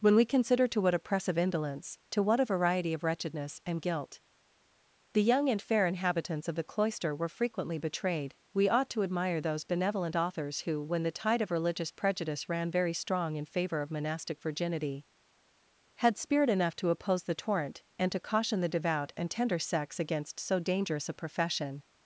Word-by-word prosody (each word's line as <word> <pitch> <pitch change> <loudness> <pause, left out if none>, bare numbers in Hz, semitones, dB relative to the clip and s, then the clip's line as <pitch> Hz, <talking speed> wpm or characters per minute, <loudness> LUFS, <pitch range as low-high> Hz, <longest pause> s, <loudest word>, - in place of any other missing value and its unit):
When 210 0 +8
we 230 +2 +9
consider 250 +1 +4
to 230 -3 +1
what 180 -2 +4
oppressive 185 0 -1
indolence, 160 -5 -1
to 205 - +2
what 220 +4 +4
a 270 - +5
variety 180 -4 +2
of 160 -1 -3
wretchedness 160 -3 -3
and 165 -2 -3
guilt, 165 -5 -3 0.9
the 210 - +5
young 250 +7 +5
and 220 -6 +2
fair 215 -2 +3
inhabitants 175 -3 -1
of 165 - -2
the 165 - -1
cloister 210 -4 -1
were 165 +3 -2
frequently 190 -5 -2
betrayed, 155 -1 -2 0.2
we 195 0 +4
ought 250 +6 +3
to 215 -3 0
admire 180 -2 0
those 155 -1 -2
benevolent 180 -1 -1
authors 165 -4 -1
who, 155 -3 -2
when 165 +3 -1
the 165 - 0
tide 220 +6 +1
of 205 - -6
religious 170 -1 0
prejudice 170 -7 -2
ran 170 0 -1
very 180 -1 +1
strong 170 -3 -1
in 150 -1 -4
favor 175 0 -1
of 145 +2 -4
monastic 155 0 -4
virginity, 155 -3 -3 0.9
had 235 -4 +4
spirit 290 -2 +3
enough 180 -6 +2
to 175 - 0
oppose 180 +1 +1
the 170 - -1
torrent, 170 -6 -2 0.2
and 185 0 +2
to 190 - -1
caution 215 +2 +1
the 175 0 0
devout 160 -3 0
and 170 0 -3
tender 235 -5 0
sex 160 0 -2
against 155 -2 -3
so 190 -1 +1
dangerous 180 -4 -1
a - - -3
profession. 155 -4 -2
175 Hz, 185 wpm, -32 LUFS, 160-195 Hz, 0.9 s, we